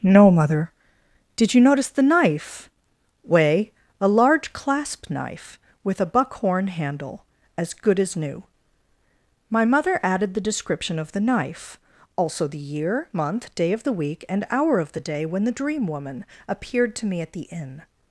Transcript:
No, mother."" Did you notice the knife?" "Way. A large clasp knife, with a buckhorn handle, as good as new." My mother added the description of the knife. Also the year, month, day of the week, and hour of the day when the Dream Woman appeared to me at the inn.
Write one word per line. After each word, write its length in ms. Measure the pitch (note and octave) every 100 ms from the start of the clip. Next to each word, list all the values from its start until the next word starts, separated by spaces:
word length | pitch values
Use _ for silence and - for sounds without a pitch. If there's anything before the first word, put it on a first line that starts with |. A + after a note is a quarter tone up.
No, 280 | F#3 G3 G3+
mother."" 400 | F3 D3+ D#3 E3 _ _ _ _ _ _
Did 180 | - A3+
you 80 | B3
notice 280 | B3+ C#4 C4
the 120 | -
knife?" 680 | C4+ E4+ A3+ D3+ - - - _ _ _ _ _
"Way. 480 | - E3 D3+ E3 G#3 _ _ _
A 80 | G3
large 440 | G#3 B3 D#4 -
clasp 580 | - - C#4 D4 - -
knife, 500 | C#3 B2+ C3 - - _ _
with 180 | G3 F#3+
a 40 |
buckhorn 640 | F3 B3 C4 - G3 F#3 G3
handle, 560 | E3+ C#3+ C#3+ C#3 - _ _ _
as 200 | - E3+
good 240 | - A3+ F#3+
as 160 | F#3+
new." 280 | E3+ D3+ F3 - _ _ _ _ _ _ _ _ _ _
My 140 | A3+
mother 360 | A3+ C#4 E4 F#4
added 320 | F#3 F#3 G3+
the 80 | G3+
description 560 | G3+ - - D#3 - D#3+
of 140 | D#3
the 80 | -
knife. 580 | A3+ A#3+ C3+ - - - _ _ _
Also 320 | - D#3+ - D3+
the 100 | D3+
year, 520 | C#3+ D3 D#3+ A#3+ E4+
month, 400 | F3+ D3+ G#3+ -
day 200 | - E3+
of 100 | G#3+
the 100 | C#4+
week, 320 | G3 D3 D#3+ -
and 180 | G3 -
hour 300 | B3+ D#4 A3+
of 140 | D3+
the 60 | D#3+
day 260 | D3 D3
when 180 | D#3+ F#3
the 80 | A3+
Dream 340 | A#3+ C#4 D4+
Woman 400 | G3 D3 C#3 C#3 - - -
appeared 480 | G3+ - B3 A#3+
to 100 | -
me 160 | G#3+ F3
at 120 | D#3+
the 100 | E3+ -
inn. 320 | E3+ C3+ C#3 - _ _